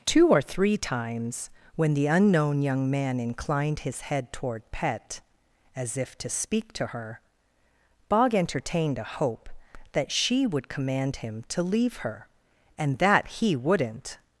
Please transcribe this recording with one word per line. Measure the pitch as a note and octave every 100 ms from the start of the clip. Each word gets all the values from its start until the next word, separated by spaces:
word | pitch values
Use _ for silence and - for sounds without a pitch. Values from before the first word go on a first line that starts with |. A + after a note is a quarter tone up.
Two | - D4+ E4+
or | F3
three | - - G3+ G#3
times, | - B2 A2+ A#2 A#2 - - - -
when | - D#3+
the | C#3+ C#3+
unknown | E3+ G#3 E3 D3+ C#3+
young | C#3+ C3 C3
man | C#3 C3+ B2+
inclined | A#2 A#2+ - C#3+ D3 D3+
his | C#3 -
head | - C#3+ B2
toward | - C3 A2 _
Pet, | - D#3 A2 _ - _ _ _ _ _
as | C3 B2+
if | C3+ B2+ -
to | A3+
speak | - - A3 -
to | - A#2+
her, | A#2 A2 A2+ _ _ _ _ _ _ _ _ _
Bog | G#3 B3+
entertained | G#3+ F3 - - E3+ D#3 A#2+
a |
hope | G#2+ - C3+ A2 - - - - -
that | D#3 C3
she | - - B3+
would | C4 D3 -
command | - C3+ C3 C3+ -
him | A2+ G#2+ -
to | -
leave | F3+ A3 B3 -
her, | A#2+ G#2 - _ _ _ _ -
and | D3+ B2+
that | F#3+ G3 -
he | - A3+
wouldn't. | C#3 C3+ G3 A#2+ A2+ - - _ _